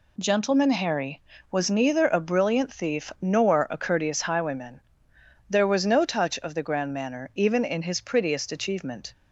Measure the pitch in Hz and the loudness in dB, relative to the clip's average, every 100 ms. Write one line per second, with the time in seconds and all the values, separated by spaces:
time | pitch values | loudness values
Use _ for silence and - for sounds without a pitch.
0 | _ - 202 208 214 277 277 214 185 151 | _ -6 0 0 4 4 4 2 0 0
1 | 135 143 _ - _ 185 180 202 262 311 | -2 -10 _ -20 _ -2 0 2 4 4
2 | 320 175 160 180 196 233 269 - 165 151 | 2 2 2 2 2 2 -2 -4 -4 -4
3 | - - 185 208 220 156 - 156 - 170 | -8 -6 0 4 6 4 2 -4 -2 0
4 | 156 147 - 170 160 135 123 135 _ _ | 0 -2 -2 -2 -2 -6 -10 -16 _ _
5 | _ _ - _ _ 202 202 196 190 254 | _ _ -20 _ _ 2 4 2 4 4
6 | 339 233 175 - 160 160 151 147 143 139 | 2 0 -2 -2 -6 -6 -4 -4 -2 -6
7 | 131 127 131 - 208 240 233 165 165 180 | -8 -10 -10 0 2 2 -2 -4 -4 -6
8 | - 247 175 143 - 156 - 196 131 117 | -2 -2 0 -4 -6 -8 -6 -6 -8 -10
9 | - - _ | -14 -20 _